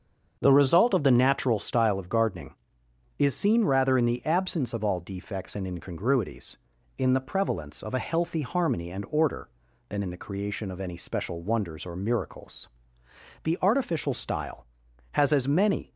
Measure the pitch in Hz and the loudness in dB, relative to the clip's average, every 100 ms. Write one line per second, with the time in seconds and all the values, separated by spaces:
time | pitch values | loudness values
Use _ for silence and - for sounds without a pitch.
0 | _ _ _ _ 139 135 139 170 240 196 | _ _ _ _ 4 6 6 4 4 4
1 | 139 123 131 139 135 107 - 120 113 98 | 4 6 4 2 0 0 2 2 2 0
2 | 90 113 113 92 69 - _ _ _ _ | 0 0 0 -2 -12 -16 _ _ _ _
3 | _ _ 143 - 202 233 190 135 131 131 | _ _ 0 2 2 2 4 2 4 4
4 | 120 120 151 175 185 170 127 113 104 92 | 2 0 0 0 0 -2 -2 0 0 -2
5 | 87 92 - 98 - 104 92 90 - 85 | -4 -8 -6 -8 -6 -6 -4 -6 -8 -4
6 | 110 135 80 64 - - _ _ _ - | 0 0 0 -6 -8 -8 _ _ _ -2
7 | 127 131 131 190 175 95 73 - 107 120 | 0 0 0 -2 0 -2 -4 -8 -4 -4
8 | - 165 170 160 131 180 170 98 85 95 | -2 -2 -2 -4 -4 0 0 0 -4 -8
9 | 104 151 156 65 - _ _ _ _ 101 | -4 0 0 -2 -12 _ _ _ _ -4
10 | 95 87 - 98 101 - 101 90 92 87 | -4 -6 -8 -4 -4 -4 -6 -4 -6 -6
11 | - 110 - 85 87 113 87 80 90 87 | -4 -4 -4 -6 -2 -2 -2 -6 -8 -4
12 | 101 120 - - - - - _ _ _ | -2 -2 -2 -12 -12 -12 -12 _ _ _
13 | _ - - - - 165 185 254 - 160 | _ -20 -20 -6 -2 2 2 2 0 -2
14 | - 123 - 82 71 - _ _ _ _ | -2 -2 -2 -4 -4 -10 _ _ _ _
15 | _ - 143 143 127 156 208 120 - | _ 0 2 2 2 2 2 0 -4